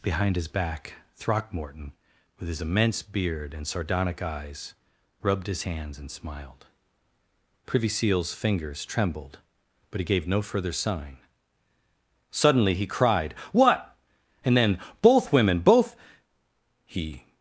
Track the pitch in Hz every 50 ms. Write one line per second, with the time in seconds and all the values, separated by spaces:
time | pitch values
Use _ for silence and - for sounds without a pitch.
0 | - 104 82 82 104 101 90 87 82 80 - 98 90 85 78 - _ - - -
1 | _ _ _ - - - 107 110 - - 95 85 76 71 71 76 73 71 - _
2 | _ _ _ _ _ _ _ _ - 85 82 78 82 78 90 107 113 113 104 -
3 | - - - 104 92 87 80 76 76 71 73 76 76 - - 90 80 - 95 90
4 | 92 90 85 - 92 82 78 73 73 73 71 - - - - _ _ _ _ _
5 | _ _ _ _ - 98 98 98 90 98 95 - - 95 82 80 78 76 73 73
6 | 71 69 - - - 80 71 73 71 69 - _ - _ _ _ _ _ _ _
7 | _ _ _ _ _ _ _ _ _ _ _ _ _ - - 123 110 107 - -
8 | 120 104 95 90 85 - - - - 110 104 87 78 73 71 - - - - 123
9 | 107 90 78 - 71 69 - - _ _ _ _ _ _ _ _ _ _ - 95
10 | 87 - 101 92 78 87 95 104 107 - - 101 87 90 80 - - 113 98 82
11 | 73 71 67 _ _ _ _ _ _ _ _ _ _ _ _ _ _ _ _ _
12 | _ _ _ _ _ _ - - - 147 135 127 107 95 90 90 101 92 - -
13 | 131 117 107 87 78 76 - - - - - 220 262 254 175 - - - _ _
14 | _ _ _ _ _ _ _ _ - 131 123 123 117 104 95 92 - - - _
15 | - 226 262 254 - - - 131 110 95 90 87 90 185 226 254 220 - - -
16 | - - - _ _ _ _ _ _ _ _ _ _ _ _ _ _ _ - 92
17 | 80 78 73 69 _ _ _ _